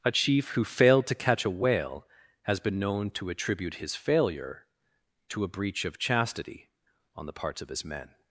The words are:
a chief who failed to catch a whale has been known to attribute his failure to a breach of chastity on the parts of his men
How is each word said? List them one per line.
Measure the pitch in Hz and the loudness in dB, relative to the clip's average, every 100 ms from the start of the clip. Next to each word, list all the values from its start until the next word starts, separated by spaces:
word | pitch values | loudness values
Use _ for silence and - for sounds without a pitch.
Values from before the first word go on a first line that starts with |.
a | 123 | 0
chief | - - 139 135 | 0 2 0 0
who | - | -2
failed | 110 - 127 135 131 | -2 6 8 8 4
to | |
catch | 123 - 117 | 0 2 2
a | 107 | 0
whale | 90 127 104 67 69 _ - _ _ | 0 2 2 0 -8 _ -20 _ _
has | - 101 | -2 0
been | 107 98 | 0 0
known | 101 101 101 | -2 -2 -4
to | - 90 | -6 -6
attribute | 87 - 92 87 | -4 -4 -4 -4
his | - 78 | -6 -10
failure | - - 156 117 71 65 64 _ _ _ _ _ _ _ | -6 0 2 2 -2 -10 -12 _ _ _ _ _ _ _
to | 107 | -4
a | 95 | -4
breach | 95 101 92 | -2 -4 -2
of | 92 - | -6 -4
chastity | - 120 117 - - - _ _ _ _ _ | 0 0 0 -4 -10 -14 _ _ _ _ _
on | - | -12
the | 76 | -10
parts | - 78 - | -6 -8 -6
of | 71 | -10
his | 73 | -10
men | 80 73 64 _ _ | -8 -10 -12 _ _